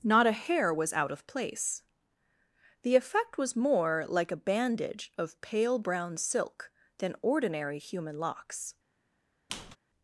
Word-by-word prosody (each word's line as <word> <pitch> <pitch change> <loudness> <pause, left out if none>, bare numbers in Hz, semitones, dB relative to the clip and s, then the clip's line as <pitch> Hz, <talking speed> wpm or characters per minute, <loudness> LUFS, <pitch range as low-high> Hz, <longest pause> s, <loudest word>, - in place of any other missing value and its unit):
Not 225 +1 +8
a 225 - +7
hair 295 - +2
was 160 0 0
out - - +2
of - - -9
place - - -2 1.0
the 250 +1 +4
effect 415 - +3
was 265 -3 0
more 170 - +3
like 175 -1 +1
a - - -1
bandage 225 +1 -1
of 165 -1 -5
pale 230 +3 +2
brown 180 -6 -2
silk - - -1 0.3
than 185 -3 -3
ordinary 155 - +1
human 155 +1 -7
locks. 165 +1 -5
210 Hz, 130 wpm, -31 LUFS, 165-250 Hz, 1.0 s, Not